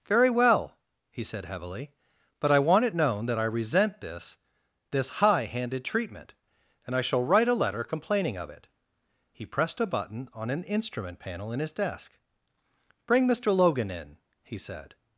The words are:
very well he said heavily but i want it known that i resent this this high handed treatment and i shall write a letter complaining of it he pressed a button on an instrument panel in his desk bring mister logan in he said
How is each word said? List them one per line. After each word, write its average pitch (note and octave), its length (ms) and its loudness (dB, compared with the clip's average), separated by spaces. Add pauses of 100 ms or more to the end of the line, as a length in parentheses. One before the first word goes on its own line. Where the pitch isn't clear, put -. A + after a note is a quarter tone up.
very B3 260 4
well A3+ 460 2 (340)
he A#2 120 -6
said G2+ 220 -8
heavily F#2 480 -10 (460)
but D3 120 2
i C#3+ 60 6
want E3+ 280 4
it G3 100 -4
known A#2+ 340 0
that A#2+ 100 0
i A2 60 0
resent A#2 560 0
this E2+ 380 -12 (540)
this - 300 -2
high F3 260 4
handed B2 360 -4
treatment D#3 520 -6 (520)
and B2 80 -4
i C3 60 2
shall B2 240 0
write G#3+ 240 4
a A#3+ 120 0
letter G#2+ 220 0
complaining D#3+ 540 -2
of E2 120 -8
it D2+ 200 -20 (640)
he A2+ 120 -10
pressed D#3 360 -2
a A3+ 60 0
button A#2 460 -6
on A2+ 180 -6
an D#3+ 120 -4
instrument A#2+ 560 -6
panel F#2+ 320 -8
in A#2+ 80 -4
his D#3 140 -6
desk D3 400 -6 (920)
bring B3+ 200 4
mister A#3+ 240 2
logan D#3 400 4
in D2+ 280 -10 (260)
he G#2+ 120 -8
said D#2 380 -10 (220)